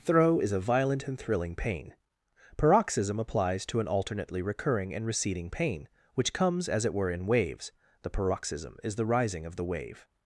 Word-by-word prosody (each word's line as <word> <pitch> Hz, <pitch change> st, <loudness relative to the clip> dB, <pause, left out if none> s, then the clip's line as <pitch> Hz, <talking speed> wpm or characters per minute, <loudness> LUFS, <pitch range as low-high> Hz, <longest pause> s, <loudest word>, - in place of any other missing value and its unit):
Throe 165 Hz, -1 st, +6 dB
is 100 Hz, -, 0 dB
a 100 Hz, -, +1 dB
violent 135 Hz, +7 st, +2 dB
and 135 Hz, -1 st, -4 dB
thrilling 85 Hz, -9 st, -2 dB
pain. -, -, -5 dB, 0.6 s
Paroxysm 105 Hz, +1 st, +5 dB
applies 95 Hz, -4 st, -1 dB
to 115 Hz, -, 0 dB
an 110 Hz, -, -1 dB
alternately 100 Hz, -2 st, -2 dB
recurring 100 Hz, 0 st, -1 dB
and 110 Hz, +2 st, -5 dB
receding 95 Hz, -6 st, -1 dB
pain, 170 Hz, -2 st, -2 dB, 0.3 s
which 130 Hz, -2 st, +2 dB
comes 180 Hz, -1 st, +1 dB
as 110 Hz, -, +1 dB
it -, -, +1 dB
were 95 Hz, -2 st, 0 dB
in 90 Hz, +2 st, -5 dB
waves; 120 Hz, 0 st, +1 dB, 0.3 s
the -, -, -6 dB
paroxysm -, -, -3 dB
is 110 Hz, -2 st, -4 dB
the 115 Hz, -, 0 dB
rising 110 Hz, -8 st, +1 dB
of 85 Hz, +2 st, -11 dB
the 90 Hz, -, -3 dB
wave. 85 Hz, -1 st, -7 dB
105 Hz, 180 wpm, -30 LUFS, 95-125 Hz, 0.6 s, Throe